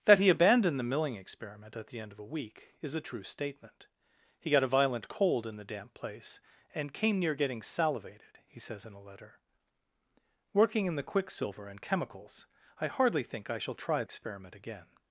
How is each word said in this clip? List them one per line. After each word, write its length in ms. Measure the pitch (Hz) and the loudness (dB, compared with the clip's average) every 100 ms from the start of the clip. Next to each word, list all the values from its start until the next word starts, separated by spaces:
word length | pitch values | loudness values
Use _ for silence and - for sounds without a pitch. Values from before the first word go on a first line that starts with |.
That 140 | - 196 | 8 8
he 100 | 196 | 8
abandoned 500 | 151 180 247 196 139 | 8 6 6 4 0
the 100 | 120 | 0
milling 260 | 139 151 | 0 -2
experiment 600 | 104 92 - 107 104 107 | -4 -10 -10 -12 -12 -12
at 120 | 113 110 | -12 -10
the 120 | 117 | -10
end 120 | 107 | -10
of 80 | 104 | -12
a 60 | |
week 480 | 107 151 110 - - _ | -8 -6 -8 -12 -20 _
is 140 | 147 | -6
a 60 | 156 | -6
true 200 | 151 117 | -6 -8
statement. 640 | 95 - 143 131 117 _ - _ _ _ _ _ | -8 -6 -6 -6 -20 _ -20 _ _ _ _ _
He 100 | 160 | 4
got 140 | 143 | 4
a 40 | 127 | 6
violent 400 | 131 139 120 - | 6 4 2 -6
cold 380 | - 190 131 | 2 2 2
in 120 | 113 107 | -2 -10
the 80 | |
damp 280 | 101 104 107 | -10 -10 -10
place, 460 | - 113 107 - - _ _ _ | -10 -10 -8 -12 -12 _ _ _
and 200 | 160 147 | -6 -6
came 260 | - 220 196 | -2 0 2
near 160 | 170 | 0
getting 260 | 143 139 117 | 2 0 0
salivated, 800 | - - 160 127 95 104 - - _ | -2 2 2 0 -8 -18 -20 -20 _
he 120 | 120 | -12
says 240 | - 104 | -10 -8
in 100 | 110 | -10
a 80 | 101 | -16
letter, 380 | 101 98 107 - _ _ _ _ _ _ _ _ _ _ _ | -16 -16 -18 -20 _ _ _ _ _ _ _ _ _ _ _
"working 340 | 196 220 226 185 | 2 4 2 -2
in 80 | |
the 100 | 151 | -4
quicksilver 600 | 139 196 190 - 107 101 101 | 0 0 0 -4 -4 -6 -12
and 140 | 98 | -12
chemicals. 680 | - 185 131 95 - - - _ _ - | -4 -2 -2 -10 -14 -14 -14 _ _ -6
I 80 | 151 | -6
hardly 360 | - 254 170 | 2 4 4
think 280 | 120 113 - | -2 -8 -6
I 80 | 113 | -6
shall 160 | - | -4
try 280 | 117 - 147 | -6 -2 -2
experiment 540 | 113 - 113 101 92 95 | -2 -6 -8 -10 -14 -14
again. 300 | 110 101 85 _ _ | -12 -12 -16 _ _